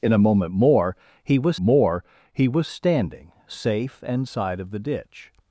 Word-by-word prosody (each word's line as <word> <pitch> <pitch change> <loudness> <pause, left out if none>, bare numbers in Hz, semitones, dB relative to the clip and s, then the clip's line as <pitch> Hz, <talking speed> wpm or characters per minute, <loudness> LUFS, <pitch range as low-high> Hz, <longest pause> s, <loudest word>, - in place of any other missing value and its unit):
In 115 - +3
a 105 -2 +6
moment 100 -5 +3
more 95 -3 +4 0.3
he 140 - +3
was 170 +6 +1
more 90 -5 +3 0.3
he 135 - +2
was 160 +6 0
standing, 155 - -2
safe 120 +3 -4
and 125 +1 -4
side 95 -7 -5
of 95 0 -10
the 105 -1 -8
ditch. - - -8
110 Hz, 175 wpm, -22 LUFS, 95-135 Hz, 0.3 s, a